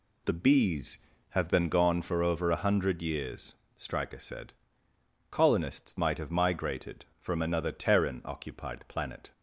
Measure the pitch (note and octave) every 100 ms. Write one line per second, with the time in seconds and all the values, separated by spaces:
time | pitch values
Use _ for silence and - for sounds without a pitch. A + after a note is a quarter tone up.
0 | _ _ - E2+ B2+ C#3+ G#2 D#2 C2+ -
1 | _ _ _ F#2+ E2 F2+ E2+ F2 F2 F2
2 | - E2+ E2+ E2 F2 E2 G2+ G2+ F#2+ E2+
3 | E2 D2+ C2 A#1+ - - _ _ - D#2
4 | C#2 B1 - A#1 A1+ _ _ _ _ _
5 | _ _ _ - D#3 G#2+ D2 - - -
6 | E2 D#2 D2 E2+ F2+ F2 D2+ C2+ - G#1+
7 | - _ - E2 E2 E2+ D#2 - - G2+
8 | D#2 B1+ - C#2+ D2+ - C#2 A#1+ - -
9 | C#2+ G#1+ - _